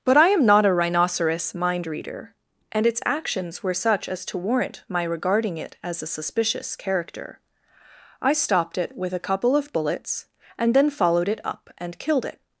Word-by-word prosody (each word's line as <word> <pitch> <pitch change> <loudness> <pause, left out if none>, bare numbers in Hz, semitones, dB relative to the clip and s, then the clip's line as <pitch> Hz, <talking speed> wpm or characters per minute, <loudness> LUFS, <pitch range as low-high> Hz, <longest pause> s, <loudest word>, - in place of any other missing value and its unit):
But 260 +2 +5
I 320 +4 +9
am 380 -10 +4
not 210 0 +7
a 195 - +5
rhinoceros 175 -1 +1
mind 180 0 -1
reader, 155 -1 -8 0.4
and 215 +1 0
its 235 0 +2
actions 190 - -2
were 185 -1 -1
such 205 +3 +1
as 185 -1 -6
to - - -5
warrant 230 +8 -2
my 175 -2 -1
regarding 180 +3 0
it - - -9
as 175 -1 -4
a 155 - -7
suspicious 165 +9 -2
character. 190 -3 -5 0.8
I 265 +2 +4
stopped 185 - +1
it 180 - -3
with 185 0 -4
a 180 - -2
couple 195 +9 +1
of 290 0 0
bullets, - - -2 0.3
and 235 0 +2
then 275 +3 +6
followed 175 -8 +2
it 215 - -1
up - - -7
and 175 0 -9
killed 300 -4 0
it. - - -9
185 Hz, 185 wpm, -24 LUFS, 175-230 Hz, 0.8 s, I